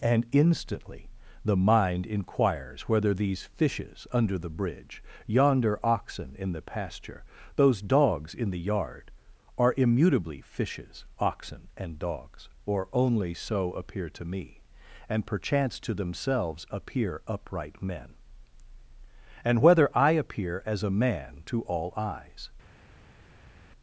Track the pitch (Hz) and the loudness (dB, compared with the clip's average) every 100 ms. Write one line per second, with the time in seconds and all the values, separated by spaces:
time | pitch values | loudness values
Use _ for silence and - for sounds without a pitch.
0 | 120 117 120 139 165 - - - - - | 4 2 4 4 6 4 -2 -8 -8 -14
1 | - - - - 104 95 98 113 95 90 | -14 -18 -20 -4 2 4 6 6 4 0
2 | 90 104 92 - 107 78 65 64 - 110 | -2 -4 -4 2 2 2 -8 -12 0 2
3 | 104 95 101 95 - - 151 - - - | 4 2 0 -2 -8 0 0 0 -10 -14
4 | - 123 110 95 82 78 92 - - - | -2 0 2 0 -4 -4 -4 -4 -14 -18
5 | - - - 113 143 135 113 104 113 113 | -18 -16 0 4 4 4 2 0 0 0
6 | - - 71 67 98 82 - 107 95 - | -2 -12 -12 -6 -4 -4 -6 -8 -8 -10
7 | - - - - - - 139 107 98 135 | -16 -16 -18 -20 -8 2 4 4 2 4
8 | 135 80 80 - 107 87 87 104 71 62 | 4 2 -4 -4 -2 -2 -2 -2 -2 -8
9 | - - - - _ - 123 127 123 120 | -18 -20 -20 -20 _ 0 2 4 4 6
10 | 175 131 80 76 - - 107 - - - | 4 4 0 -10 -10 -6 -6 -6 -14 -18
11 | - - 101 - - 78 82 - 90 78 | -20 -2 -2 -2 -14 -14 -16 -10 -10 -6
12 | 87 73 65 - - - - 101 95 123 | -6 -6 -10 -20 -20 -12 -4 -4 -2 0
13 | 127 117 87 85 - 104 90 92 - 98 | 2 2 -2 -6 -4 -2 -2 -4 -8 -6
14 | 82 - 85 95 82 - - - - - | -8 -8 -8 -6 -8 -16 -20 -20 -20 -20
15 | - 110 - 101 - 143 135 - - 98 | -4 -4 -2 -6 0 0 0 -4 -6 -4
16 | 90 85 - 131 85 82 - 101 - 131 | -4 -4 -2 -2 -2 -6 -10 -10 -6 -2
17 | 104 78 - 104 - 90 76 - 95 82 | -2 -4 -6 -8 -6 -8 -8 -8 -8 -8
18 | 60 - - - - - - - - - | -12 -20 -20 -20 -20 -20 -20 -20 -20 -20
19 | - - - - 120 120 147 170 143 117 | -20 -20 -20 -4 2 6 8 8 6 4
20 | 143 160 - - 90 90 110 104 101 98 | 4 2 -2 -4 -4 -4 -4 -2 0 2
21 | 127 85 67 67 - 117 - 87 87 107 | 0 -2 -8 -16 -6 -6 -2 -4 -4 -6
22 | 107 - - - - - - - - - | -6 -8 -14 -18 -18 -18 -20 -20 -20 -20
23 | - - - - - - - - | -20 -20 -20 -20 -20 -20 -20 -20